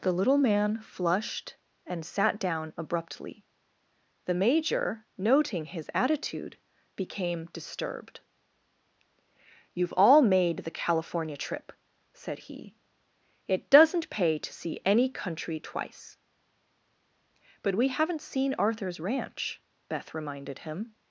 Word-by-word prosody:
The 185 - +2
little 230 +11 +3
man 210 -4 +3
flushed 185 -1 -2 0.3
and 175 -2 -5
sat 200 +5 +1
down 160 -5 -2
abruptly. 165 +1 -6 0.8
The 180 - 0
major, 225 - +1
noting 220 - +2
his 160 -1 -8
attitude, 295 +3 -1 0.4
became 175 -3 -4
disturbed. - - -8 1.5
"You've 175 0 -1
all 260 +11 +9
made 185 -6 +4
the 165 - -7
California 160 -2 -1
trip," - - -6 0.4
said - - -8
he. - - -13 0.7
"It 185 -1 -1
doesn't 320 +3 +8
pay 165 -6 +1
to - - -7
see 165 - -6
any 220 +7 +5
country 165 -9 -5
twice." - - -9 1.4
"But 195 -2 0
we 250 +6 +3
haven't 310 +4 0
seen 270 0 -1
Arthur's 205 -5 -1
ranch," 210 +12 -4 0.3
Beth - - -6
reminded 140 -3 -7
him. 195 +8 -8
190 Hz, 115 wpm, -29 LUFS, 170-245 Hz, 1.5 s, all